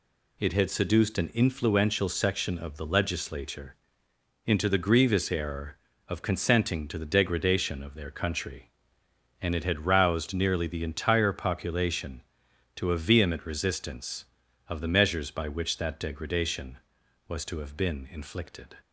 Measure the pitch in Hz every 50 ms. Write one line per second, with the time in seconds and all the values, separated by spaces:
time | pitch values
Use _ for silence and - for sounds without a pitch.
0 | _ _ _ _ _ _ _ _ 104 92 80 101 98 92 - - 101 82 107 110
1 | 110 107 - - 85 85 - 117 120 131 127 - 120 113 101 98 104 104 104 -
2 | 101 90 - - - 98 95 - - - 90 85 85 80 76 - 80 78 87 101
3 | 101 101 90 90 - - - 71 67 - - 73 69 65 - _ _ _ _ _
4 | _ _ _ _ _ _ _ _ _ 117 110 92 98 101 95 92 87 95 113 123
5 | 131 123 107 90 - - 90 80 73 73 71 71 71 71 - _ _ _ _ _
6 | _ - 90 - - - 95 87 - - 120 113 104 - 95 82 78 73 - 80
7 | 78 73 92 98 98 82 87 80 85 92 92 92 - - 78 69 69 71 69 78
8 | 73 73 - - - 87 85 - - - 65 - - _ _ _ _ _ _ _
9 | _ _ _ _ _ _ _ _ 92 87 87 85 80 90 82 73 76 90 95 95
10 | 92 87 85 82 80 - - 92 95 95 92 85 85 82 87 82 82 82 80 -
11 | - - 110 113 107 101 92 - - 95 87 - - 87 80 87 90 87 85 -
12 | - 71 65 64 _ _ _ _ _ _ _ _ _ _ _ - 98 90 87 82
13 | 80 92 117 117 101 87 82 73 - 82 78 76 95 95 87 - - - 67 60
14 | - - - - - _ _ _ _ _ _ _ _ - 85 78 80 82 87 98
15 | 104 87 80 82 71 71 - 78 78 76 73 82 82 - - - 85 80 73 -
16 | - 78 76 - 80 73 85 87 82 82 - - 69 65 65 - _ _ _ _
17 | _ _ _ _ _ _ 87 80 - - 90 78 73 71 73 73 95 90 78 67
18 | 65 64 - 80 73 - - - 76 - - - - - - - _ _